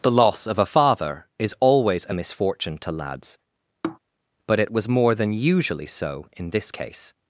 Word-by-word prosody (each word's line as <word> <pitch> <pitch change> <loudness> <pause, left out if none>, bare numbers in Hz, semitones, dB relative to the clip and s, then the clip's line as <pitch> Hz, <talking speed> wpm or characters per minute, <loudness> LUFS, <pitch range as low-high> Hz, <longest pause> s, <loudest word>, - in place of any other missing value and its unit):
The 130 - +5
loss 120 -1 +4
of - - -3
a - - +4
father 75 +2 +2
is 110 -2 -1
always 130 -9 +4
a - - -6
misfortune 90 -2 -2
to 85 - -6
lads, 70 -5 -8 1.1
but 110 -1 +3
it 105 - 0
was 110 -1 -1
more 120 -2 +4
than 105 -2 0
usually 160 +10 +1
so 70 +1 -5
in 85 -2 -9
this 105 -2 -1
case. - - -5
105 Hz, 175 wpm, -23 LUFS, 85-120 Hz, 1.1 s, The